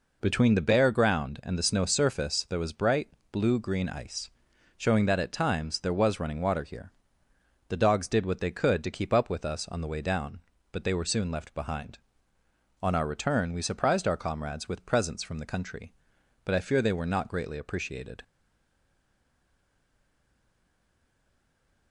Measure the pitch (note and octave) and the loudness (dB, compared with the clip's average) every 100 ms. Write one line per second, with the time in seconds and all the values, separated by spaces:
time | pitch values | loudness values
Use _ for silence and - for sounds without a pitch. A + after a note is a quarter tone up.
0 | _ _ G2 - A#2+ G2+ D#2 A2+ C3 A#2 | _ _ -2 4 6 6 6 4 4 4
1 | A2 F2 C2+ D2 - F2 E2 G2+ F2+ - | 4 4 -2 -8 -4 -2 0 0 0 2
2 | C#3 - D2 - - F2 E2 - G#2+ C#3 | 2 0 -2 -4 -2 -4 -4 0 0 0
3 | - _ _ G#2 A2 A#2+ G2+ F#2+ F#2 C#2+ | -4 _ _ 0 2 2 0 -2 -2 -4
4 | - - - _ _ _ _ _ - A2 | -10 -10 -12 _ _ _ _ _ 2 4
5 | G2+ F#2 E2+ - E3 F2 D#2 - F2+ F2+ | 4 2 0 -2 0 0 -2 -4 -2 2
6 | G#2+ G2 D#2+ D2+ F#2 E2+ D2+ B1 - _ | 2 2 -4 0 0 0 -4 -12 -14 _
7 | _ _ _ _ _ _ _ F2+ G#2+ G#2 | _ _ _ _ _ _ _ 4 4 4
8 | - A2+ F#2 F#2 F2+ - C#3+ F2+ D#2+ - | 2 0 2 -2 -2 0 2 2 -2 -6
9 | G2 A2+ - E2+ D#2 D#2 - F2 D#2 D#2 | 2 2 2 -4 -4 -6 -6 -6 -4 -4
10 | D#2 F#2 D2 F2 _ _ _ F2 F#2 F#2 | -2 -2 -4 -12 _ _ _ -6 -2 -2
11 | E2 A2+ F2+ D#2+ - - D2+ D2+ D2 - | 0 0 0 -4 -6 -8 -6 -6 -8 -18
12 | _ _ _ _ _ _ _ _ F#2+ F2 | _ _ _ _ _ _ _ _ 0 2
13 | D2+ D2+ C#3+ C#3 E2+ E2+ - F2+ C3+ F#3 | 0 -2 0 0 0 -2 -4 0 2 2
14 | A2 E2+ E2 D#2 D2+ D2+ - F2+ - B2 | 0 -2 -2 -4 -6 -8 -8 -8 0 0
15 | E2+ - - E2 D2+ F#2 F2+ - - _ | 0 -6 -8 -8 -6 -6 -6 -12 -16 _
16 | _ _ _ _ - F#2 - C3+ A2+ F2+ | _ _ _ _ -2 -2 2 2 2 0
17 | E2+ F#2+ - F#2 - D2 - F2+ - B1+ | 0 -2 -2 -6 -4 -8 -6 -6 -6 -10
18 | C2 - - _ _ _ _ _ _ _ | -12 -14 -18 _ _ _ _ _ _ _
19 | _ _ _ _ _ _ _ _ _ _ | _ _ _ _ _ _ _ _ _ _
20 | _ _ _ _ _ _ _ _ _ _ | _ _ _ _ _ _ _ _ _ _
21 | _ _ _ _ _ _ _ _ _ | _ _ _ _ _ _ _ _ _